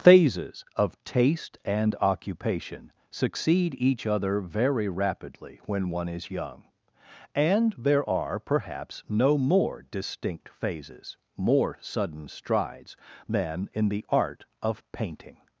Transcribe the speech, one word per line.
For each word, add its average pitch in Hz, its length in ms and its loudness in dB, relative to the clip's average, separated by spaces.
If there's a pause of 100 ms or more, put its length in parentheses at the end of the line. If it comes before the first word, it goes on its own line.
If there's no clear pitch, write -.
Phases 135 640 6 (100)
of 104 280 0
taste - 600 0
and 107 380 0
occupation 92 920 -2 (200)
succeed 165 680 0
each 127 300 0
other 101 340 0
very 107 480 -2
rapidly 90 760 -6
when 95 260 -2
one 87 180 -2
is 85 220 -8
young; 73 320 -8 (720)
and 196 420 2
there 139 320 2
are, 87 300 -2
perhaps, 90 680 -4
no 127 300 2
more 127 540 0
distinct - 580 -8
phases, 73 680 -8 (200)
more 104 440 2
sudden 78 460 -4
strides, 110 720 -4 (320)
than 92 440 -2
in 110 160 0
the 104 200 -4
art 87 360 -2 (180)
of 110 280 -4
painting. - 460 -8 (240)